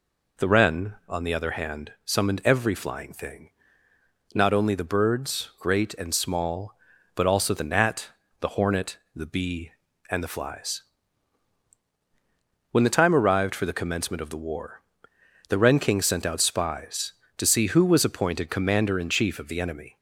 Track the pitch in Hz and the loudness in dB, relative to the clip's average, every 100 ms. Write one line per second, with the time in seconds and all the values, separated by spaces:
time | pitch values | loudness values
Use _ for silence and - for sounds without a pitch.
0 | _ _ _ _ 95 107 98 80 101 104 | _ _ _ _ 4 6 6 2 -8 -12
1 | _ 90 87 82 82 82 80 76 73 - | _ -6 -2 -2 -2 -4 -8 -8 -12 -16
2 | - - 101 98 120 131 117 92 67 65 | -4 0 0 2 2 2 0 -4 -6 -8
3 | 69 - 73 76 80 _ _ _ _ _ | -12 -12 -14 -14 -20 _ _ _ _ _
4 | _ _ _ 104 101 104 107 95 82 101 | _ _ _ 2 4 4 2 -2 -2 0
5 | 110 120 139 - - _ 87 98 107 - | 2 0 -4 -8 -10 _ -2 0 -2 -6
6 | 85 - - 87 85 87 104 _ _ _ | -4 -4 -2 -2 -2 -6 -10 _ _ _
7 | _ - 92 98 - 98 76 92 110 - | _ 0 2 2 0 -2 0 2 0 -2
8 | - _ _ _ - - 101 98 95 - | -14 _ _ _ -6 0 2 2 -4 -12
9 | _ 78 78 95 90 85 85 _ _ _ | _ -12 -6 -4 -4 -6 -10 _ _ _
10 | - 90 82 - 69 76 - - _ _ | -6 -4 -4 -8 -10 -10 -10 -10 _ _
11 | _ _ _ _ _ _ _ _ _ _ | _ _ _ _ _ _ _ _ _ _
12 | _ _ _ _ _ _ _ 120 120 - | _ _ _ _ _ _ _ 2 4 4
13 | 170 160 101 95 98 - 90 - 87 85 | 6 6 4 2 0 -2 -6 -4 -4 -4
14 | - 85 78 80 80 78 - - _ _ | -4 -6 -6 -8 -8 -8 -10 -18 _ _
15 | _ _ _ _ _ 98 117 143 - 101 | _ _ _ _ _ 4 6 6 4 2
16 | - 90 85 82 - - 85 71 - - | 0 -2 -2 -2 -2 0 -4 -6 -10 -10
17 | - _ _ - 101 - 107 165 180 160 | -10 _ _ -2 0 2 4 4 6 4
18 | - - 92 85 85 - 95 104 104 95 | 4 0 -2 -2 -4 -2 2 2 2 -2
19 | 85 - 107 - 73 82 87 73 62 _ | -2 0 0 -2 -8 -6 -6 -6 -14 _